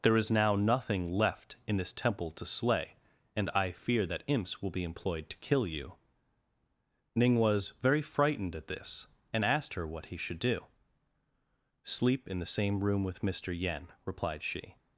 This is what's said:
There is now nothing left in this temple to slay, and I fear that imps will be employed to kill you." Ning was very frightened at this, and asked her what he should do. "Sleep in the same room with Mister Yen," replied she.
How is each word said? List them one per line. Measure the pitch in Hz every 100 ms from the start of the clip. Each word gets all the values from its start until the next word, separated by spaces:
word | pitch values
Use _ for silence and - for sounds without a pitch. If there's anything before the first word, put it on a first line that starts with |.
There | 117 113
is | 107
now | 110 107
nothing | 101 104 127 - 98 87
left | 95 107 - - - -
in | 101
this | 90
temple | - 123 101 82
to | -
slay, | - - 117 98 - - _ _ _
and | - 95
I | 98 92
fear | - - 117 90
that | 85
imps | - 139 92 -
will | 98
be | 92
employed | 87 82 95 80 78
to | -
kill | - 139 95
you." | 78 65 - _ _ _ _ _ _ _ _ _ _ _
Ning | 113 123
was | 120 110 104 101 -
very | 131 151
frightened | 143 - 147 143 95
at | 80 -
this, | - - - - _ _
and | 113
asked | 104 147 -
her | -
what | 80 80 -
he | 87
should | - 82
do. | 127 101 - _ _ _ _ _ _ _ _ _ _ _
"Sleep | - - 123 131 -
in | 92
the | 85
same | - 101 101
room | 101 101
with | 95 -
Mister | 101 90 -
Yen," | 87 90 76 - -
replied | - - 87 78
she. | - - - - _